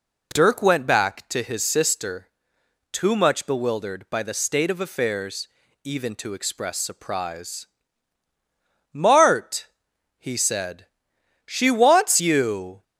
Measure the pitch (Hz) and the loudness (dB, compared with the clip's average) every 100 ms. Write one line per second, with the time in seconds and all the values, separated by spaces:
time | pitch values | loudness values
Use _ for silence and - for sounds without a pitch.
0 | _ _ _ 143 185 247 196 170 131 120 | _ _ _ 4 4 4 2 2 4 2
1 | 98 - _ 127 113 113 - 151 156 - | 2 -4 _ -6 -4 -4 -2 0 0 -2
2 | 104 92 _ _ _ _ _ _ _ - | -6 -10 _ _ _ _ _ _ _ -2
3 | 190 226 165 135 - 131 120 110 98 95 | 0 4 2 2 -4 -2 -2 -2 -6 -10
4 | - 113 107 107 - 147 170 180 190 - | -6 -6 -6 -6 -2 0 0 -4 -6 -2
5 | 117 101 95 - - _ _ _ 139 143 | -2 -2 -6 -10 -14 _ _ _ -8 -6
6 | 120 107 113 98 - - 98 - - - | -6 -8 -10 -6 -8 -4 -6 -4 -8 -10
7 | - 95 87 82 90 - - _ _ _ | -8 -6 -6 -10 -12 -14 -16 _ _ _
8 | _ _ _ _ _ _ _ _ _ 139 | _ _ _ _ _ _ _ _ _ -2
9 | 185 285 311 131 - - - _ _ _ | 4 6 6 4 -2 -12 -12 _ _ _
10 | _ _ 135 123 - 104 90 87 _ _ | _ _ -8 -4 -2 -2 -6 -12 _ _
11 | _ _ _ _ - - 254 226 247 349 | _ _ _ _ -12 0 0 4 6 6
12 | 403 - 170 147 120 101 92 95 _ | 4 0 2 2 2 -4 -8 -16 _